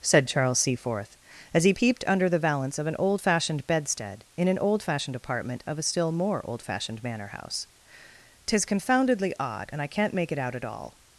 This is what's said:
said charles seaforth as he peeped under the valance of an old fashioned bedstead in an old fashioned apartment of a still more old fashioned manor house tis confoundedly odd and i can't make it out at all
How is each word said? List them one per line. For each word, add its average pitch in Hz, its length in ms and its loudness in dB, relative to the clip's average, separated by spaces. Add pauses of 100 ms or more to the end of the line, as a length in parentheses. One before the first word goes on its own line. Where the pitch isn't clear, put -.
said 143 260 6
charles 127 320 2
seaforth 117 580 -2 (360)
as 165 100 4
he 190 100 8
peeped 240 360 2
under 185 220 4
the 170 100 2
valance 143 400 0
of 151 80 -2
an 160 100 -2
old 196 240 2
fashioned 165 480 2
bedstead 117 560 -2 (120)
in 180 120 2
an 185 100 2
old 208 260 2
fashioned 143 320 -4
apartment 123 500 -6
of 151 120 -6
a 160 40 -6
still 165 300 0
more 175 340 0
old 117 160 -6
fashioned 110 400 -6
manor 110 260 -6
house - 400 -10 (800)
tis 214 180 2
confoundedly 226 760 2
odd 110 320 -4
and 147 100 -4
i 143 60 -4
can't 208 260 -2
make 175 180 -2
it 143 80 -2
out 127 160 -4
at 123 100 -6
all - 320 -12 (220)